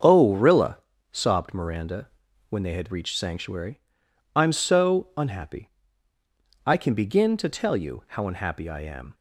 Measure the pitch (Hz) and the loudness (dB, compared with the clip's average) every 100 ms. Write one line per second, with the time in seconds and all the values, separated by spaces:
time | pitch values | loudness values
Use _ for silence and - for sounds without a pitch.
0 | 156 185 117 98 131 175 82 - _ _ | 8 8 6 6 6 6 2 -4 _ _
1 | _ - 120 92 - 95 85 82 80 90 | _ -4 0 0 -2 -8 -6 -6 -8 -10
2 | - _ _ _ _ 107 92 85 85 92 | -12 _ _ _ _ -6 -4 -6 -6 -8
3 | 82 - 95 85 - 92 87 143 _ _ | -6 -6 -6 -6 -8 -8 -10 -12 _ _
4 | _ _ _ 147 160 151 - 180 180 185 | _ _ _ 0 0 0 2 4 4 0
5 | - - 147 95 87 - - _ _ _ | -4 -6 -6 -6 -10 -14 -16 _ _ _
6 | _ _ _ _ _ _ - 180 143 107 | _ _ _ _ _ _ -2 0 0 -2
7 | 101 196 220 220 156 - 214 120 76 62 | 0 2 2 0 -4 -4 -4 -2 -4 -10
8 | _ - 101 92 92 82 82 76 78 67 | _ -6 -6 -4 -6 -6 -10 -8 -10 -12
9 | 69 - | -16 -20